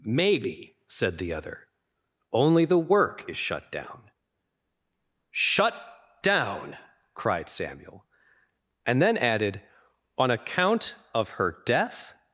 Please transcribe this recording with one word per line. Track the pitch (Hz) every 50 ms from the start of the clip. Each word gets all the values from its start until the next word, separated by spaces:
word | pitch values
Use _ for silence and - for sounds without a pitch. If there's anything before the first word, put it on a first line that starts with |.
| -
"Maybe," | 107 113 147 180 202 202 135 101 90 - - - - _ _ _
said | _ - - 117 92 85
the | 82 92 85 80
other | 78 - - - - - _ _ _ _ _ _ _ _ _ _ _ _ _
"only | - 113 135 156 165 165 165
the | 156 185 175
work | 160 156 196 208 156 - - - -
is | - 82
shut | - - - 92 71 - _
down." | - 73 69 - - - _ _ _ _ _ _ _ _ _ _ _ _ _ _ _ _ _ _ _ _ _ _ _ _ _ _
"Shut | - - - - - - 202 233 - - - - - - _ _ _ _
down!" | - 190 202 175 127 101 98 - 76 - - - - _ _ _ _ _ _
cried | - - 113 95 85 78 -
Samuel; | - - 90 73 67 71 - - - - _ _ _ _ _ _ _ _ _ _ _ _ _ _ _ _ _
and | - 123 131
then | 170 220 233
added, | - 123 120 113 107 107 101 98 101 - _ _ _ _ _ _ _ _ _ _
"On | - 131 127
account | 120 110 - - - - 185 196 226 220 - - - - _ _ -
of | 117 107 -
her | - - 98 87 80 - _
death?" | - 120 151 208 - - - - - - _ _ _